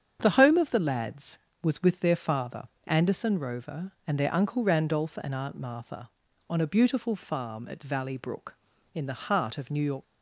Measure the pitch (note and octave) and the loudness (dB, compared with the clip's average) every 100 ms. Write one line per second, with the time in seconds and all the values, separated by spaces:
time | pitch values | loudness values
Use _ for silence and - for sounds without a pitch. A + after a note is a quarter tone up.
0 | _ _ A3 G#3+ C#4 E4 D#4 A3+ D#3 B2+ | _ _ 4 8 8 8 2 0 0 0
1 | A2+ C#3 - - _ _ E3 C#3+ F3+ - | -4 -8 -16 -16 _ _ -2 4 2 4
2 | F3 E3+ - C#3 B2 A2 - _ - D#3+ | 0 2 0 -2 -2 -10 -14 _ 0 2
3 | F3 G3 A3+ F#3+ C3 B2 - C#3+ F#3+ _ | 2 0 -2 -2 -2 -6 -8 -10 -10 _
4 | - C#3+ C#3+ F3 G3+ B3 G#3 D#3+ D#3 D#3 | -4 0 0 2 0 2 2 2 2 0
5 | D#3 - C#3+ C3+ C3+ - B2+ A#2+ - - | -2 -6 -6 -6 -6 -8 -8 -10 -10 -14
6 | A#2+ _ _ _ _ E3+ D#3 G#3 A#3+ B3+ | -14 _ _ _ _ -2 0 4 2 2
7 | - G#3 - C#3+ A#2+ A2 A#2+ - C#3 C3+ | -4 -6 -4 -6 -6 -8 -10 -12 -4 -4
8 | C3 C3 B2+ - - _ _ _ _ E3+ | -4 -6 -8 -8 -12 _ _ _ _ -8
9 | C3+ B2+ - G3+ A2+ - C3+ D3 D3 C3+ | -6 -8 0 0 0 -6 -4 -2 -2 -4
10 | _ _ | _ _